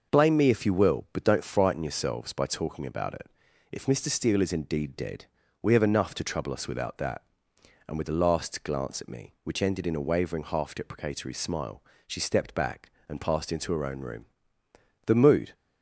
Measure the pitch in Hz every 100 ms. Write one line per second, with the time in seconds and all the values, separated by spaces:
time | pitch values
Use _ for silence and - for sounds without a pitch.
0 | _ 143 156 156 143 110 107 90 95 64
1 | - - - 107 - - 95 80 78 -
2 | 69 60 - - 67 - 80 - 67 53
3 | 50 - - _ _ _ _ - - 135
4 | 151 - 120 101 92 85 73 78 76 65
5 | 57 50 - _ _ _ 101 117 107 107
6 | 95 - 95 - 69 65 - 62 60 -
7 | 69 - _ _ _ _ _ _ - 78
8 | 78 80 87 82 - - - 71 67 -
9 | - 60 50 _ - - 98 92 87 78
10 | 71 85 87 82 73 80 73 - - -
11 | 76 69 65 65 - 82 58 50 _ _
12 | _ - - 104 - - 65 - - _
13 | - 76 - 78 - 80 - 82 71 67
14 | 64 55 58 _ _ _ _ _ _ _
15 | - 113 143 95 52 - _ _